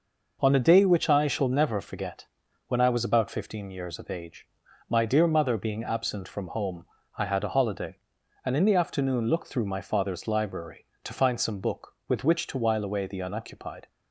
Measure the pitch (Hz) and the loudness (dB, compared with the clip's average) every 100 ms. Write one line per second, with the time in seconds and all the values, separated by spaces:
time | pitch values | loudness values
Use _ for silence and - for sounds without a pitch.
0 | _ _ _ _ 139 139 123 185 196 175 | _ _ _ _ 2 4 6 6 8 4
1 | - 143 147 - 131 131 151 107 - 95 | 4 2 2 0 0 2 0 -2 -4 -6
2 | 92 - - _ _ _ _ 123 127 120 | -6 -8 -20 _ _ _ _ 2 2 2
3 | 110 117 104 - - 104 98 92 90 85 | 2 2 2 -4 -6 -8 -8 -8 -8 -8
4 | 85 90 85 - - _ _ - _ 117 | -8 -8 -8 -16 -20 _ _ -20 _ 0
5 | 113 139 170 156 131 113 110 104 117 113 | 4 4 4 2 0 -2 -2 -4 -4 -4
6 | - 101 92 - 92 110 98 90 - _ | -4 -8 -8 -8 -6 -4 -4 -6 -14 _
7 | _ - 101 98 98 135 120 95 85 - | _ -8 -2 0 0 0 0 -2 -8 -8
8 | _ _ _ _ 127 135 202 190 165 - | _ _ _ _ -4 0 2 2 0 -2
9 | 135 127 113 165 - 131 101 95 - 104 | 0 0 0 -2 -2 -2 -2 -4 -2 -2
10 | 98 87 - 107 107 92 82 - _ _ | -2 -4 -2 -2 -2 -6 -10 -16 _ _
11 | - - 131 123 - 101 107 - - _ | -14 0 0 2 -4 -2 -4 -4 -12 _
12 | _ 123 143 170 - 131 113 110 101 101 | _ 0 2 0 -2 -2 0 0 0 -2
13 | 95 95 92 104 - - - 87 - _ | -2 -4 -4 -6 -8 -10 -10 -12 -18 _
14 | _ | _